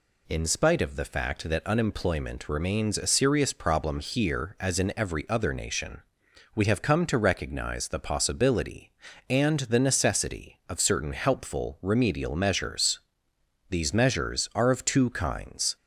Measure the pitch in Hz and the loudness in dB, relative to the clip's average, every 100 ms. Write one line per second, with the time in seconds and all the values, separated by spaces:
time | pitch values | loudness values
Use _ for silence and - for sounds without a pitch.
0 | _ _ - 82 82 - 156 170 73 71 | _ _ -4 -2 0 2 2 2 0 -4
1 | 67 69 64 67 - 80 - 110 110 - | -6 -4 -4 -4 -2 -2 0 0 0 0
2 | 90 80 64 60 - 76 90 107 107 98 | -2 0 -4 -8 -4 -2 0 0 0 -2
3 | - - 135 147 139 - - 80 78 73 | 0 2 4 2 0 0 0 2 0 -4
4 | - - 95 64 85 - 95 87 95 - | -4 -2 0 -2 -6 -6 -4 0 0 -2
5 | 104 80 - 113 87 65 57 - - - | -4 -4 -2 -2 -2 -4 -6 -6 -6 -12
6 | _ _ _ - - - 104 104 - 151 | _ _ _ -20 -8 0 2 2 2 2
7 | 175 127 101 87 65 69 58 60 - - | 4 4 4 2 -4 -6 -6 -6 -6 -6
8 | - 71 - 71 131 110 76 - - _ | -4 -2 -2 2 2 2 -2 -10 -20 _
9 | - - _ 131 147 156 117 120 135 - | -20 -20 _ 0 2 0 2 4 4 4
10 | 120 98 67 52 - _ - 85 - 87 | 2 2 -2 -6 -12 _ -10 0 2 2
11 | 73 71 139 123 - 71 60 - 92 113 | 0 0 0 0 -2 -4 -4 -4 2 4
12 | 120 76 62 76 98 87 58 - - - | 4 2 -2 0 0 0 -4 -2 -2 -2
13 | _ _ _ _ _ _ _ 87 76 101 | _ _ _ _ _ _ _ -2 0 2
14 | 131 107 60 64 - - 123 127 - 135 | 2 2 -4 -4 -4 0 2 2 2 2
15 | 123 - 90 76 - - - - | 2 0 -4 -4 -10 -4 -4 -4